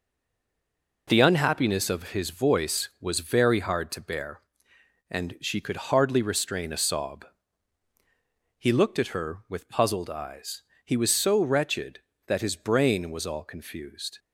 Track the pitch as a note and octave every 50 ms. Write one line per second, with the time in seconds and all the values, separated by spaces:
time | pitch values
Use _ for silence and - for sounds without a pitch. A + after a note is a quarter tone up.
0 | _ _ _ _ _ _ _ _ _ _ _ _ _ _ _ _ _ _ _ _
1 | _ - A#2 A2+ B2+ E3 F3+ D#3 D3 C3+ D#3 - C3 A2 G2 F#2+ - - F#2 E2+
2 | E2+ - - G#2 F2 D#2+ D#2+ - B2+ C#3+ C3 F2 D#2 D2 - - - - _ _
3 | - F2+ E2+ - D#2+ - - A#2+ B2 A#2+ A#2 G#2 - F#2+ F2 E2+ E2 - - -
4 | - - E2+ D2+ C#2+ D2 D2 - _ _ _ _ _ _ _ _ _ _ _ _
5 | _ _ - F2+ F2+ F2 F2 - - - - G2+ - - F#2+ F2+ - - - C3
6 | C#3 C3+ B2+ B2+ A2 G#2 G2 - - - G2+ F#2 E2+ D#2+ D#2 - - - D#2+ D2
7 | C#2+ C2+ C#2 D2+ - - _ _ _ _ _ _ _ _ _ _ _ _ _ _
8 | _ _ _ _ _ _ _ _ _ _ _ _ - B2 A#2 C3 D4 E4 - -
9 | B2+ - - F#2 D#2+ D#2 E2+ G2+ - _ F#2 F2 _ _ - - A#2 G#2 G#2 F#2
10 | F2 E2 D#2 D#2 D2 C2+ C2+ C2+ - - - - _ _ _ _ _ - C3 A#2
11 | A#2 - - - - G3 G#3 G#3 F3 B2+ C3+ C#3 D3+ - - - C#2 C2 - -
12 | _ _ _ _ _ - G#2+ - - G2+ E2+ - _ A2 A2 B2+ C#3+ C3+ A2 F2+
13 | F2 E2 D#2+ D#2+ - F2+ D#2 D2+ D2+ - - E2 - - - E2+ C#2+ C#2 - -
14 | - - - - _ _